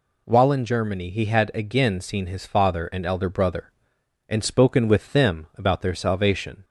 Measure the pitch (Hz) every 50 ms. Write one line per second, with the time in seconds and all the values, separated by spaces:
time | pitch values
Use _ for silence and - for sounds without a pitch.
0 | _ _ _ _ _ - 110 120 127 143 143 135 123 107 120 117 110 107 98 92
1 | 87 87 90 113 113 104 113 113 107 104 - 113 107 104 110 131 135 113 95 90
2 | - - - 101 95 90 95 92 - - - 104 98 95 87 85 85 - - 92
3 | 87 87 92 90 98 92 95 - 95 90 87 - - _ _ _ _ _ _ _
4 | _ _ _ _ _ - - 110 - - - - 127 131 - 131 117 107 107 101
5 | - - - 143 139 107 85 80 80 _ _ - 98 98 90 - - 95 87 -
6 | - 92 95 95 104 101 98 - - - - 92 98 _